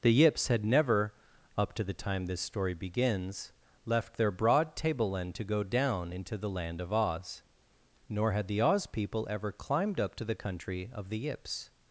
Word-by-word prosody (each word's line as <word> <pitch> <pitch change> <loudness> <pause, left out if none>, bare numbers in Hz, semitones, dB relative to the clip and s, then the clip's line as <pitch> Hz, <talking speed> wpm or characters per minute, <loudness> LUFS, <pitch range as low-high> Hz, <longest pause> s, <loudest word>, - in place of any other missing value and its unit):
The 120 - +7
Yips 150 +6 +7
had 115 -4 +2
never 115 -5 +4 0.4
up 105 -1 +1
to 110 - -2
the 100 -1 -4
time 95 +1 -3
this 90 -1 -3
story 95 0 -1
begins 95 +1 -1 0.3
left 115 0 -1
their 110 -2 +4
broad 130 - +4
tableland 100 - -1
to - - -4
go 105 0 0
down 105 -5 0
into 95 +3 -6
the 105 +1 -4
Land 85 -2 -4
of 90 +3 -6
Oz, 95 -5 0 0.7
nor 110 +1 +1
had 105 -1 -1
the 105 +2 0
Oz 200 - +4
people 110 +1 -3
ever 105 0 -3
climbed 160 - -1
up - - -1
to 115 - -6
the 110 0 -1
country 90 0 -6
of 100 -4 -9
the 110 - -3
Yips. - - -5
105 Hz, 185 wpm, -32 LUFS, 95-115 Hz, 0.7 s, The